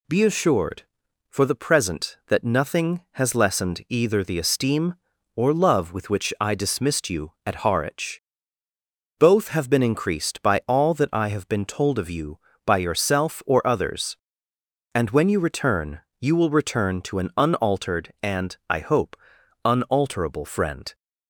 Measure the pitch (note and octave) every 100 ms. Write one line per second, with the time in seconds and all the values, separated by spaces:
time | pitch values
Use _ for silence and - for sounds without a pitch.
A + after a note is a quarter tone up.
0 | _ E3+ G#3+ - F3 A#2 D#2 - _ _
1 | _ _ _ - C3+ - - D#3+ F#2+ D#2
2 | - - _ - A#2 B2 C#3 F3 E3 F3
3 | _ - C3 A#2+ G2+ - F#2 E2+ - B2
4 | A#2 G#2 F#2+ F2 D#2+ - C3 D3 E3+ F3
5 | _ _ _ - B2+ D#3+ F#3 G#2+ E2 F#2
6 | - G2+ - - G#2+ G#2+ G2 - C3+ D3
7 | - E2 D2+ _ - - A2 F#2 D2+ -
8 | - - _ _ _ _ _ _ _ _
9 | _ _ D#3 G#3+ - D#3 B2+ C#3 A#2+ G#2+
10 | - D#2 - - G#2 G2+ - C3 D3+ D#3
11 | C#3+ A2 G#2 G#2 - G#2+ G2 - D3 B2
12 | E2+ E2+ D2 - _ _ - G2 F2 D#2+
13 | - C#3+ D#3 - - B2+ - A2+ D2+ -
14 | - - _ _ _ _ _ _ _ A#2+
15 | A2+ C3+ F3+ G#3 E3+ - C3+ F#2 D2+ D2
16 | _ _ B2+ E3+ E3 D3 - B2 F#2+ F#2
17 | - G2 F2+ - D3 - A2 G2 - E2+
18 | D#2+ _ G2+ F#2+ F#2 - - E2 - D3+
19 | - - _ _ _ _ A#2 B2 A#2+ C3+
20 | C#3 - D#2+ D2+ C#2+ - E2 C2+ - -
21 | _ _